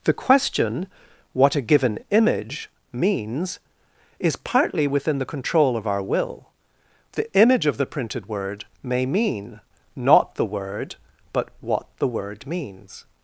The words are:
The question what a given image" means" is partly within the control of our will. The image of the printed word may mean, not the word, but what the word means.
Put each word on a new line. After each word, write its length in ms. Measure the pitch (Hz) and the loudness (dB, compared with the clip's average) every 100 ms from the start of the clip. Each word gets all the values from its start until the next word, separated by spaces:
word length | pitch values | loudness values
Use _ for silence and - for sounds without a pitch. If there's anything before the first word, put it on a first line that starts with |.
The 100 | - | 0
question 720 | 143 - 262 - - 110 123 190 _ - _ _ | 0 4 4 4 -2 -2 -2 -6 _ -20 _ _
what 220 | 127 139 | 2 2
a 60 | 147 | 2
given 380 | 110 147 127 104 - | 2 4 4 -2 0
image" 600 | 208 208 104 107 143 - _ _ | 2 4 0 -4 -12 -14 _ _
means" 680 | 123 185 160 107 123 180 - _ _ _ _ _ _ | -2 0 0 -4 -4 -6 -8 _ _ _ _ _ _
is 160 | - | -2
partly 520 | - - 247 311 - 147 | -2 0 2 2 0 0
within 320 | 139 156 139 | 0 0 -2
the 60 | |
control 520 | 127 143 - 165 139 117 | -4 -6 0 2 2 2
of 100 | 104 | 0
our 160 | 101 | -2
will. 480 | 98 165 143 - _ _ _ _ _ _ _ | 0 -2 -2 -8 _ _ _ _ _ _ _
The 180 | - - | -6 0
image 320 | 190 240 254 151 | 4 6 4 0
of 120 | 117 | -2
the 80 | 131 | -4
printed 420 | 151 117 120 98 | -4 -4 -6 -6
word 380 | 104 98 104 - _ | -6 -4 -8 -14 _
may 240 | 131 123 131 | -4 -2 0
mean, 540 | 175 226 107 101 104 _ _ _ - | 0 -2 -4 -8 -16 _ _ _ -4
not 400 | 123 165 - - | 4 4 4 -4
the 100 | 110 | -2
word, 500 | 101 98 104 147 - _ _ _ | -2 -6 -8 -10 -12 _ _ _
but 180 | 131 - - | -4 -4 -10
what 260 | 113 113 - _ | -4 -4 -4 _
the 100 | 139 | -4
word 380 | 113 101 107 135 | -2 -6 -10 -8
means. 580 | 175 120 95 101 - - _ | -8 -8 -12 -18 -20 -20 _